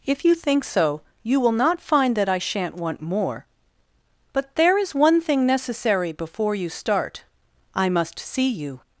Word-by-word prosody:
If 280 +3 -2
you 340 0 +7
think 285 -4 0
so, 150 -8 0 0.2
you 260 +5 +2
will 240 -2 +3
not 315 +10 +2
find 270 -6 +2
that 200 -2 +1
I 185 - +2
shan't 180 -1 -3
want 165 -3 -5
more. 185 +7 -3 0.9
"But 275 0 -3
there 345 +4 +5
is 400 -4 -2
one 310 +4 +5
thing 290 -5 +1
necessary 240 -8 0
before 170 +7 -3
you 180 -4 -4
start. - - -3 0.5
I 190 -1 +1
must 170 -2 -1
see 260 0 -1
you. 145 - -7
235 Hz, 175 wpm, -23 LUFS, 180-280 Hz, 0.9 s, you